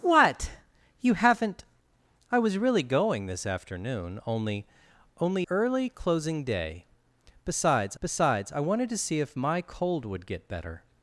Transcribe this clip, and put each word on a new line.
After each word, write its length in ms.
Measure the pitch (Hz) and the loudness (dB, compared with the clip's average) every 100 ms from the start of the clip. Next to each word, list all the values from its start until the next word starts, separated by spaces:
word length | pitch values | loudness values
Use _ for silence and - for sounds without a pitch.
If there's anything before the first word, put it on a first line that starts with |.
"What! 500 | 359 320 233 127 - - _ _ _ _ | 6 6 6 2 -8 -10 _ _ _ _
You 120 | 247 | 0
haven't" 500 | 190 240 226 220 185 - _ _ _ _ _ _ | 4 4 4 0 -4 -18 _ _ _ _ _ _
"I 80 | 247 | 2
was 180 | 220 190 | 2 2
really 260 | 254 226 | 2 2
going 440 | 127 131 214 127 95 | 2 2 2 0 -4
this 180 | 92 | -4
afternoon, 760 | 104 92 - 90 110 120 87 101 | -4 -4 -6 -8 -6 -6 -6 -8
only 400 | - 113 110 104 - _ _ _ _ - | -4 -2 -2 -4 -8 _ _ _ _ -4
only 280 | 170 190 180 | -2 0 0
early 400 | 185 240 262 254 | 0 0 0 -4
closing 540 | - 185 165 151 156 | -4 0 0 0 -4
day. 420 | 127 98 80 85 - _ _ _ - - - | -2 -2 -2 -8 -18 _ _ _ -20 -12 -6
Besides 500 | - 170 127 98 - | 0 2 2 0 -6
besides, 500 | 175 - 156 107 101 | -8 0 2 2 -2
I 80 | 147 | -4
wanted 280 | 151 220 247 | -2 -2 -2
to 80 | 220 | -4
see 220 | - 156 | -2 -2
if 160 | 143 131 | -2 -2
my 240 | 139 170 | -2 -2
cold 460 | 175 - 180 170 110 | -6 -4 -2 -2 -4
would 200 | 95 90 | -8 -6
get 220 | 90 _ | -10 _
better. 360 | 87 82 82 _ _ | -8 -8 -12 _ _